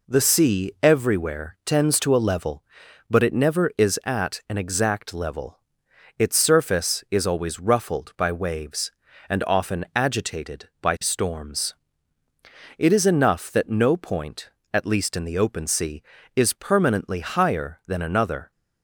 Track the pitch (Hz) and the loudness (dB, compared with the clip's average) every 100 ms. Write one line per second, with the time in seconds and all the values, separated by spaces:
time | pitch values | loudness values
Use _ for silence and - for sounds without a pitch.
0 | _ 131 - - 151 95 95 - 151 151 | _ 2 4 4 4 2 -4 2 4 4
1 | 123 95 82 76 78 _ - 151 151 143 | 2 0 -2 -8 -12 _ -2 2 2 0
2 | 139 127 107 90 80 73 _ - - - | 2 2 2 0 -4 -8 _ -20 -20 -20
3 | _ 113 117 117 147 160 175 - 107 - | _ 2 4 2 2 2 -2 2 2 2
4 | - 123 92 - - 104 90 95 110 104 | -4 -2 -4 -6 -6 -6 -4 -2 0 -2
5 | - 85 82 73 62 _ _ _ _ _ | -8 -6 -6 -6 -12 _ _ _ _ _
6 | - - 110 - - 160 - 87 - - | -20 -2 0 2 4 2 4 -2 -2 -6
7 | _ 101 82 87 85 78 92 120 - 78 | _ -2 0 -2 -4 -4 0 0 0 -6
8 | 71 - 87 87 90 80 73 - - _ | -8 -4 -2 -2 -4 -6 -8 -8 -10 _
9 | _ - - 98 - 95 92 87 90 120 | _ -20 -4 -4 2 0 0 -6 -4 -2
10 | 131 117 - 82 76 69 - _ 85 82 | -2 -2 -6 -10 -10 -14 -18 _ -4 -2
11 | - - 95 80 73 71 - _ _ _ | -4 -2 -4 -4 -10 -8 -8 _ _ _
12 | _ _ _ _ - - - - 160 208 | _ _ _ _ -20 -20 -20 0 2 4
13 | 185 165 127 87 - 110 - 110 120 175 | 4 4 4 2 0 -2 0 2 2 0
14 | - 87 76 - - _ _ 104 - 107 | -2 -6 -6 -14 -20 _ _ -4 0 -2
15 | - 90 82 87 110 - 78 - 80 76 | -2 -6 -4 0 0 -2 -4 -4 -4 -8
16 | _ - _ - 120 - - 202 160 101 | _ -20 _ 0 0 -2 0 2 4 0
17 | - 90 - 175 180 87 71 78 - 90 | -2 -6 -4 0 0 0 -6 -12 -6 -4
18 | 82 101 107 71 - _ _ _ | 0 0 0 -4 -10 _ _ _